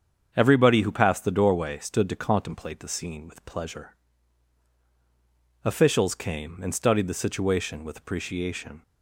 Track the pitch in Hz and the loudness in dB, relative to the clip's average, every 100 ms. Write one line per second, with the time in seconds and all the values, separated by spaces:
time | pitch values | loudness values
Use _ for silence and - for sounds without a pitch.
0 | _ _ _ - 117 135 123 117 101 - | _ _ _ 2 6 8 8 6 2 4
1 | 104 92 104 92 101 87 78 73 - - | 2 4 0 4 4 2 -2 -8 -4 -2
2 | 95 87 - 104 - 82 80 80 - - | -2 -4 0 0 -2 -10 -12 -12 -10 -10
3 | 85 78 80 - - 85 80 78 - _ | -8 -12 -14 -20 -12 -10 -10 -14 -18 _
4 | _ _ _ _ _ _ _ _ _ _ | _ _ _ _ _ _ _ _ _ _
5 | _ _ _ _ _ _ 113 - 156 - | _ _ _ _ _ _ -6 2 4 4
6 | 95 - - 78 76 87 95 - 123 107 | 0 -2 -8 -8 -10 -8 -6 0 2 2
7 | 90 87 101 - 95 92 - 78 78 - | 0 -4 -6 -2 0 0 -2 -12 -14 -14
8 | - 90 - 90 90 87 78 76 _ _ | -8 -8 -6 -6 -6 -8 -14 -20 _ _